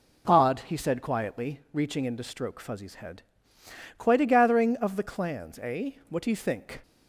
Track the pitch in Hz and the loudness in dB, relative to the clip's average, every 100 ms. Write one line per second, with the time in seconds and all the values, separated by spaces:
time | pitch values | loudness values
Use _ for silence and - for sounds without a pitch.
0 | _ _ - 170 131 131 - 156 156 127 | _ _ 4 6 6 2 -6 -4 -2 -2
1 | - 120 104 104 123 143 _ 151 147 151 | -2 -4 -4 -6 -8 -8 _ -4 -2 -2
2 | 127 120 120 - 117 - - 104 98 - | -4 -6 -10 -8 -8 -8 -10 -10 -12 -14
3 | 92 90 _ _ _ _ - - - - | -16 -16 _ _ _ _ -20 -20 -20 -2
4 | - 254 269 247 240 233 226 247 208 196 | 4 4 6 6 6 6 2 0 -2 -2
5 | 202 - 175 127 80 76 120 135 269 - | -6 -4 -4 -6 -10 -10 -6 -4 -6 -10
6 | _ 165 233 214 - 113 - - - _ | _ -6 -2 -2 -2 -6 -8 -18 -18 _